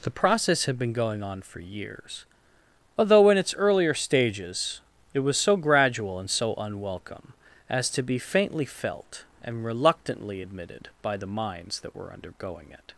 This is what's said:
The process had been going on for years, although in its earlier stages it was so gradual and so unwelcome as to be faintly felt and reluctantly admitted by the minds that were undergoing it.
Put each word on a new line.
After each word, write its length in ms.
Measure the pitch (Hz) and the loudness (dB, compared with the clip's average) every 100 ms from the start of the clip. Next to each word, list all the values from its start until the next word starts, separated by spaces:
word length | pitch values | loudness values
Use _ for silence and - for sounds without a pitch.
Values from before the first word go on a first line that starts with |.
The 80 | - | -6
process 540 | - 190 226 - 165 | 2 2 4 2 0
had 140 | - 123 | 0 -2
been 140 | 123 | -2
going 280 | 117 113 107 | 0 -2 -2
on 200 | 98 95 | -6 -8
for 180 | - - | -12 -16
years, 640 | 90 101 107 - - - - _ _ _ _ _ _ - | -12 -10 -10 -12 -14 -16 -16 _ _ _ _ _ _ -2
although 320 | 214 214 202 | 8 10 10
in 80 | 196 | 6
its 160 | 175 | 2
earlier 380 | - 202 196 165 | 0 2 4 4
stages 880 | 139 - 139 120 101 90 90 - - _ _ _ | 0 2 4 4 0 -10 -6 -8 -8 _ _ _
it 60 | 143 | -2
was 180 | 139 135 | 0 2
so 180 | - | 2
gradual 640 | 202 151 143 135 117 101 92 | 2 6 6 6 2 -6 -6
and 100 | 101 | -4
so 260 | - 113 - | -2 -2 -2
unwelcome 760 | 104 101 101 92 - 98 - - _ _ _ | -6 -6 -8 -8 -10 -18 -18 -20 _ _ _
as 200 | 127 127 | -4 -2
to 100 | - | -4
be 160 | 127 127 | -2 -4
faintly 480 | - 190 202 160 | 0 0 0 -4
felt 600 | 135 - 107 78 - - - _ | -6 -6 -8 -8 -14 -20 -20 _
and 200 | - 117 | -10 -8
reluctantly 760 | 113 117 156 180 - - 104 95 | -6 2 2 2 -6 -8 -8 -10
admitted 500 | 92 95 85 - - _ | -10 -12 -12 -14 -18 _
by 140 | 110 101 | -6 -6
the 100 | 95 | -6
minds 540 | 104 110 87 90 - | -4 -6 -8 -12 -12
that 140 | - | -12
were 180 | 95 90 | -14 -14
undergoing 540 | - 90 - 98 82 78 | -14 -16 -12 -12 -12 -16
it. 80 | 69 - | -20 -20